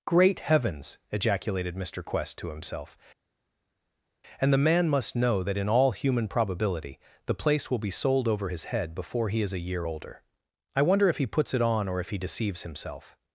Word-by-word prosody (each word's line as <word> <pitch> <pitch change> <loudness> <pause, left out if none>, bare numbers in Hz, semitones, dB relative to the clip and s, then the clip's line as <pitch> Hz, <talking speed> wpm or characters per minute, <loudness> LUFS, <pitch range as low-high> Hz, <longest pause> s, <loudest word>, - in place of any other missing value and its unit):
"Great 185 +2 +5
heavens!" 115 - 0
ejaculated 95 -3 -1
Mister 95 -3 -4
Quest - - -3
to 85 - -6
himself. 75 -1 -4 1.4
"And 135 - +3
the 135 - +5
man 165 +4 +4
must 140 -6 +2
know 120 -5 +1
that 100 +1 -2
in 100 +1 -2
all 130 +4 +5
human 120 +2 0
probability 95 - -2 0.3
the - - 0
place 150 -1 +1
will 125 - +1
be 105 -2 -4
sold 130 +4 +3
over 105 -3 -1
his 90 -3 -1
head 100 -10 -4
before 105 +7 -3
he 110 +2 -1
is 100 -2 0
a 90 -2 -5
year 90 -2 -3
older. 80 -2 -9 0.5
I 140 - +3
wonder 195 +5 +5
if 170 - +1
he 135 -4 0
puts 150 +3 0
it 125 - +2
on 110 -4 +1
or 90 0 -2
if 90 - -7
he 100 - -4
deceives 95 +1 0
himself. 75 -4 -6
105 Hz, 195 wpm, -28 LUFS, 90-135 Hz, 1.4 s, Great